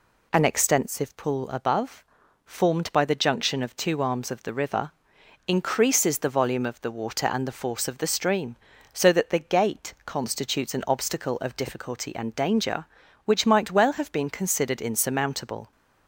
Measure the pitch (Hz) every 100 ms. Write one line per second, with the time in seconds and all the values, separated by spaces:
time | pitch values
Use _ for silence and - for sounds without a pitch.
0 | _ _ _ 165 151 - - 143 - -
1 | 139 - 151 135 131 131 127 156 262 -
2 | _ _ _ _ _ - 180 165 170 151
3 | 147 147 147 123 - 139 123 - 175 151
4 | 131 123 123 123 - 117 143 107 147 _
5 | _ _ - _ - 185 - - 247 269
6 | 175 143 143 135 123 127 123 - 120 113
7 | 113 - 135 127 131 - 127 117 - 123
8 | 160 - 180 196 127 - - - - -
9 | 185 170 - 170 - 175 208 - - -
10 | - 147 123 - 135 - 123 135 - 131
11 | - 160 135 123 127 - 123 - - 120
12 | - - 113 123 143 220 - - - _
13 | _ _ - 214 220 214 - 185 240 294
14 | 294 151 143 - 190 - 131 127 117 110
15 | - 135 139 135 127 113 110 _ _ _